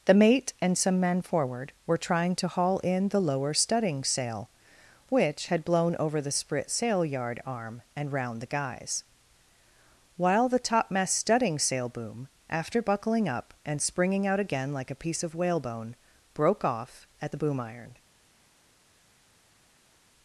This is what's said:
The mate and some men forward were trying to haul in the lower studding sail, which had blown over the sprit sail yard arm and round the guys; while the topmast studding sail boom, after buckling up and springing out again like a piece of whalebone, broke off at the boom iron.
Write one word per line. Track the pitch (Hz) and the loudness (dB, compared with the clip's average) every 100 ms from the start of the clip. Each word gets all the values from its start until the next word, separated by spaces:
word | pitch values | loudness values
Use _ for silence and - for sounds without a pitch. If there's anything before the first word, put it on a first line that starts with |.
The | - | 6
mate | 196 214 262 - - | 8 8 6 0 -2
and | 185 180 | 0 2
some | 190 185 | 2 2
men | 180 180 | 2 0
forward | - 170 131 123 135 - | 0 0 0 -4 -10 -12
were | - 165 | -2 -2
trying | - 170 175 180 | 0 0 0 0
to | 175 | -2
haul | - 180 190 | 0 2 2
in | 175 185 196 | 0 0 2
the | 202 | 2
lower | 170 135 139 | 2 0 0
studding | 151 - 226 214 139 | 0 2 2 0 -2
sail, | 131 - 120 110 110 _ - - - - _ | -2 -2 -2 -6 -10 _ -20 -20 -20 -20 _
which | 262 160 151 - | 2 2 0 -2
had | 170 | -2
blown | 160 170 170 175 | 2 2 2 0
over | 156 151 | 0 -2
the | 139 | -2
sprit | - - 147 - | -4 -2 -4 -2
sail | - 240 190 | -2 0 0
yard | 160 135 120 120 | 0 -2 -4 -6
arm | 131 123 113 120 - | -8 -8 -10 -12 -12
and | - 147 | -8 -4
round | 139 123 113 | -2 -4 -6
the | 117 | -4
guys; | 143 139 - - - - _ _ _ _ _ _ _ _ _ _ - | -4 -4 -8 -8 -8 -8 _ _ _ _ _ _ _ _ _ _ -2
while | 180 202 247 | 2 4 4
the | 247 | 0
topmast | - 226 - 190 185 - | 2 0 2 -2 0 -2
studding | - 233 233 147 | 2 2 2 0
sail | - 131 123 | 0 0 -4
boom, | 120 110 110 131 _ - | -6 -10 -12 -16 _ -6
after | 160 160 233 | -6 -2 -2
buckling | 220 202 220 226 190 | 0 -2 0 0 0
up | 120 - - | -2 -6 -14
and | - 147 | -6 -4
springing | - - 180 196 | -2 0 2 2
out | 196 196 | 0 0
again | 196 135 135 | 0 -2 -2
like | 143 131 | -6 -6
a | - | -6
piece | 165 160 | -6 -4
of | 170 | -6
whalebone, | 165 180 170 127 113 113 120 _ _ _ | -2 0 0 -2 -8 -10 -14 _ _ _
broke | - 151 208 | 2 2 4
off | 160 113 123 - - _ | 0 -2 -8 -16 -20 _
at | 151 | -8
the | |
boom | 147 151 135 | -2 -2 -2
iron. | 113 117 110 120 _ _ _ _ _ _ _ _ _ _ _ _ _ _ _ _ _ _ _ _ _ _ | -6 -12 -18 -20 _ _ _ _ _ _ _ _ _ _ _ _ _ _ _ _ _ _ _ _ _ _